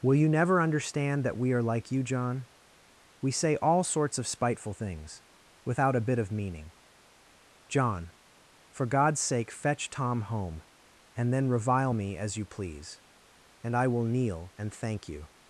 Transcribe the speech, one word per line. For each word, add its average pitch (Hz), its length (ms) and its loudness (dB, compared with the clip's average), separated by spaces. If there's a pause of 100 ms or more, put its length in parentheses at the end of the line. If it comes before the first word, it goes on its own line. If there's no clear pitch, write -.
Will 131 140 6
you 151 120 6
never 170 320 4
understand 143 640 0
that 123 140 0
we 127 140 2
are 123 100 2
like 113 300 0
you, 131 100 0
John? 123 460 -2 (720)
We 135 80 0
say 151 280 2
all 175 260 2
sorts 151 340 0
of 120 100 -4
spiteful 113 460 -2
things, 85 520 -8 (420)
without 131 320 2
a 117 40 4
bit 120 180 0
of 104 120 -2
meaning. 90 400 -6 (960)
John, 101 460 0 (560)
for - 160 -4
God's 143 340 4
sake 120 300 0
fetch - 400 -4
Tom 123 320 -2
home; 95 420 -6 (520)
and 120 180 0
then 135 160 2
revile 127 440 2
me 98 260 -4
as 104 180 -6
you 107 80 -6
please, 80 560 -10 (640)
and 117 100 -4
I 123 140 2
will 120 160 2
kneel 113 540 -2
and 104 140 -6
thank 110 360 -6
you.' 78 200 -10 (220)